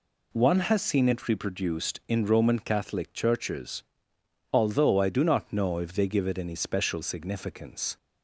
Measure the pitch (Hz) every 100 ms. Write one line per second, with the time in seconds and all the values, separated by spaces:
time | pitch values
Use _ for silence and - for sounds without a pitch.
0 | _ _ _ 113 127 185 175 214 - 139
1 | 127 117 - 110 104 92 92 82 - -
2 | - 117 104 113 117 117 - 104 - 98
3 | 82 - 113 120 - 78 62 - _ _
4 | _ _ _ _ _ 131 107 107 147 98
5 | 98 110 170 123 - 104 95 85 87 92
6 | 98 101 92 90 87 82 - 98 - 82
7 | 78 85 90 101 95 - 67 - - -
8 | _ _